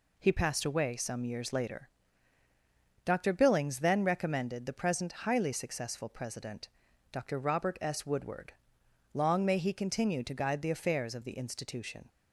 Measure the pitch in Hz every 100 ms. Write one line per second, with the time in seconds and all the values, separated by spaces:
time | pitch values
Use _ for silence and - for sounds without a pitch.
0 | _ _ 196 180 170 143 151 151 139 120
1 | - 123 120 120 120 131 120 - - _
2 | _ _ _ _ _ _ _ _ _ _
3 | - 180 - 180 269 185 143 131 165 196
4 | 190 180 165 143 123 120 123 131 175 175
5 | 175 - 214 247 160 120 - - 117 -
6 | 113 - 120 107 110 107 - _ _ _
7 | _ 135 - 139 143 160 185 180 151 143
8 | 143 143 117 - - - _ _ _ _
9 | _ 143 156 180 190 190 180 190 196 -
10 | 220 147 120 135 135 147 160 160 180 156
11 | 117 120 120 - 123 - 143 123 107 104
12 | - _ _